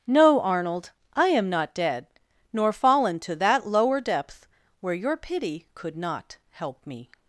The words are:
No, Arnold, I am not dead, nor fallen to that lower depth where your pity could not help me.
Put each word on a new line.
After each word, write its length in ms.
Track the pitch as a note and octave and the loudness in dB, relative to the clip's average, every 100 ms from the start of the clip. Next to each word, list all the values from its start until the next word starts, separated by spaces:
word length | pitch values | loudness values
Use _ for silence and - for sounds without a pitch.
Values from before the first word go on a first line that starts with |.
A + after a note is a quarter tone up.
| - | 2
No, 340 | C#4 D#4 C#4+ | 6 8 6
Arnold, 500 | F#3+ F3+ F3 F3 - _ _ | 2 -2 -2 -6 -10 _ _
I 140 | - F#4 | 0 2
am 220 | D4 F#3+ | 2 0
not 240 | F3 D3+ | -2 -4
dead, 340 | - E3 B2+ - _ _ _ _ | -2 -2 -4 -10 _ _ _ _
nor 220 | A3 G#3+ | -2 -2
fallen 460 | G#3 C4 C#4 A3+ E3 | 2 2 4 0 -4
to 140 | - | -8
that 320 | D#3+ G3 B3+ G#3 | -2 0 0 0
lower 340 | G#3 A#3+ C4+ | 0 2 0
depth 480 | A#3+ F3 - - _ _ _ _ | -2 -4 -4 -18 _ _ _ _
where 140 | F#3 | -6
your 240 | F3 A#3+ D#4 | -4 -4 -6
pity 500 | - F4 G3+ D3+ _ | -6 -6 -6 -8 _
could 220 | - E3 D#3+ | -12 -10 -6
not 420 | F3 C3+ - - _ | -6 -8 -10 -20 _
help 340 | - D3+ B2+ - | -12 -12 -10 -16
me. 240 | A#2+ A#2+ _ | -16 -16 _